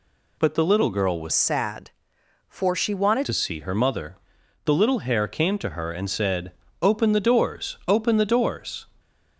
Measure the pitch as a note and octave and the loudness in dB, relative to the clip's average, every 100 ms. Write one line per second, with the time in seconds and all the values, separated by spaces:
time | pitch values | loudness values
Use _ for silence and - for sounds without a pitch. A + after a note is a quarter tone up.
0 | _ _ _ _ D3+ D#3 E3 G#3+ C#3+ G2 | _ _ _ _ 0 2 2 2 2 2
1 | F#2+ F2 D#2 - - C#3+ A2+ G#2+ - _ | 0 0 -2 -2 -2 -2 -2 -6 -16 _
2 | _ _ _ _ _ - F#3 F3+ - G3 | _ _ _ _ _ -2 -2 0 -2 0
3 | G3 A#3 C#4 - - D#2+ D#2 G2 C3 G#2 | 2 0 -2 -4 -4 -6 -2 0 0 0
4 | D2 - _ _ _ _ - D3 A3+ B3+ | -8 -14 _ _ _ _ 0 2 2 0
5 | B2 A2+ G#2 - E3+ G3+ G2 D#2+ E2 E2+ | 0 0 0 0 -2 0 -4 -6 -6 -4
6 | G2 - G2+ F2+ F2 - _ _ F#3+ G#3+ | -6 -2 -2 -2 -6 -16 _ _ 0 2
7 | A3 G#3 A3+ B3 G#2+ D2+ - - - A3 | 2 2 2 2 2 -4 -12 -8 0 2
8 | A3 G#3+ G#3+ A#3+ F#3 D2+ - - - _ | 2 2 2 2 0 -4 -10 -14 -16 _
9 | _ _ _ | _ _ _